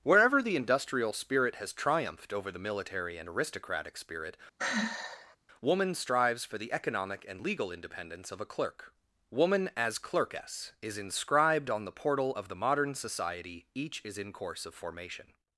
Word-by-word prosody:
Wherever 245 +8 +10
the 225 -8 +1
industrial 125 -3 +2
spirit 130 -2 +2
has - - -6
triumphed - - 0
over 100 -1 -3
the 90 +1 -11
military 90 -4 -3
and 80 +2 -10
aristocratic 85 - -3
spirit, - - -8 1.3
woman 185 0 +3
strives 125 -5 +3
for 110 - -7
the 110 +3 -8
economic 95 +1 -2
and 95 -1 -10
legal 190 - -1
independence 85 0 -10
of - - -10
a - - -5
clerk: - - -5 0.4
"woman 185 - +4
as 115 -2 +2
clerkess" - - -2
is 110 -1 -6
inscribed 145 - +4
on 105 0 -1
the 90 - -9
portal 135 -2 +1
of 105 - -5
the - - -9
modern 145 +9 +2
society 90 -8 -5
each 145 -1 -5
is 105 -1 -8
in 100 0 -7
course - - -7
of - - -12
formation. 85 0 -10
115 Hz, 160 wpm, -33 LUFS, 95-145 Hz, 1.3 s, Wherever